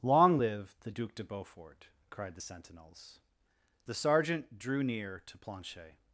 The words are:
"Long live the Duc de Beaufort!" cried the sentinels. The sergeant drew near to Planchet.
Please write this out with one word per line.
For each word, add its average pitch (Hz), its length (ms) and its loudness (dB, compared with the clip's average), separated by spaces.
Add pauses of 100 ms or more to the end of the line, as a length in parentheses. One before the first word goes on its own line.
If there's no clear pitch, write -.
"Long 156 360 8
live 104 440 -2
the 117 100 -10
Duc 110 260 -8
de 110 80 -10
Beaufort!" 87 640 -14 (220)
cried 95 240 -10
the 90 60 -16
sentinels. 85 800 -18 (640)
The 117 100 -8
sergeant 151 640 2
drew 135 240 0
near 104 420 -4
to - 120 -18
Planchet. 90 580 -14 (200)